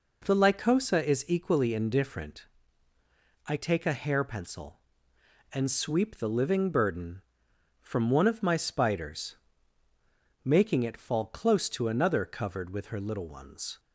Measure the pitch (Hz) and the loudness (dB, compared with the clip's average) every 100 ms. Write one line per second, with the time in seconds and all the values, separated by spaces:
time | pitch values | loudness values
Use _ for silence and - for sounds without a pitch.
0 | _ _ - 196 196 196 233 254 254 175 | _ _ 0 4 4 4 2 2 4 0
1 | 143 135 - 175 - 160 120 110 110 131 | 2 0 2 -2 2 2 2 0 2 0
2 | 135 - 76 - - _ _ _ _ _ | 0 -6 -10 -14 -20 _ _ _ _ _
3 | _ _ _ _ - 151 - 165 165 131 | _ _ _ _ -6 -4 0 0 0 -2
4 | 151 139 131 117 85 - 73 - _ _ | -2 -2 -2 -6 -8 -12 -14 -16 _ _
5 | _ _ _ _ _ 135 135 - - 156 | _ _ _ _ _ -2 -2 -2 0 0
6 | 214 - 110 113 143 190 190 147 104 85 | 0 -2 -2 0 2 0 2 2 0 -2
7 | 87 92 _ _ _ _ _ _ - 127 | -10 -12 _ _ _ _ _ _ -4 -2
8 | 113 139 208 226 180 165 - - 117 95 | 2 4 2 2 -2 0 -2 0 0 0
9 | 76 76 - - _ _ _ _ _ _ | -4 -10 -12 -14 _ _ _ _ _ _
10 | _ _ _ _ 127 160 214 139 117 - | _ _ _ _ 2 4 4 2 0 -6
11 | - 113 110 - 226 208 - - 113 113 | -4 -2 -2 -2 2 2 0 -2 -2 2
12 | 180 143 90 - 104 95 90 101 - 107 | 2 0 -2 -6 -6 -6 -6 -8 -6 -8
13 | 101 104 82 67 67 - - - _ | -4 -6 -8 -12 -18 -12 -12 -12 _